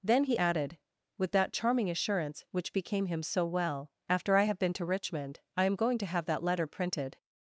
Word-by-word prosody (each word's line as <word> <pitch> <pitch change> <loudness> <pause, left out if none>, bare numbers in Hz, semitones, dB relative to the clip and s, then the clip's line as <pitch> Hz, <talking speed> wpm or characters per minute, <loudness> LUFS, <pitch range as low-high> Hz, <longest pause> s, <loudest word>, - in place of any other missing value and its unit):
Then 235 +7 +5
he 260 -4 +1
added, 170 -4 +1 0.4
with 190 -2 -1
that 190 -1 +3
charming 235 -4 +2
assurance 170 -3 -1
which 180 -2 -3
became 195 +1 -1
him 165 -2 -2
so 175 +2 +1
well, 170 -5 -2 0.2
'After 185 +2 +4
I 200 - +7
have 210 -2 +1
been 185 -2 +2
to 175 - -3
Richmond, 160 -6 -3 0.2
I 185 - +4
am 195 +1 +2
going 235 +4 +2
to 205 - -3
have 175 -2 -1
that 160 -1 -1
letter 175 -1 +1
printed.'" 155 -4 -4
180 Hz, 210 wpm, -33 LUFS, 170-195 Hz, 0.4 s, I